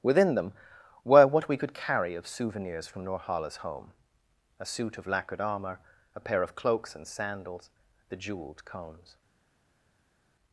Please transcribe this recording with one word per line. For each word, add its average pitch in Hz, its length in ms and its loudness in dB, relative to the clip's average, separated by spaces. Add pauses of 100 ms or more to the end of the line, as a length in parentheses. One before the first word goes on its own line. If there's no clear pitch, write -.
Within 151 320 6
them 95 180 -2 (500)
were 135 240 12
what 151 220 0
we 143 80 2
could 139 160 -4
carry 92 420 -2
of 85 120 -10
souvenirs 98 600 -6
from 92 180 -12
Norhala's 90 520 -4
home 71 340 -10 (720)
a 95 40 -10
suit 113 320 -6
of 95 100 -12
lacquered 95 320 -4
armor, 98 400 -6 (360)
a - 40 -12
pair 95 240 0
of - 120 -6
cloaks - 380 -2
and 78 140 -16
sandals, 95 640 -10 (400)
the 92 80 -10
jeweled 92 480 -10
cones. 82 500 -16 (1400)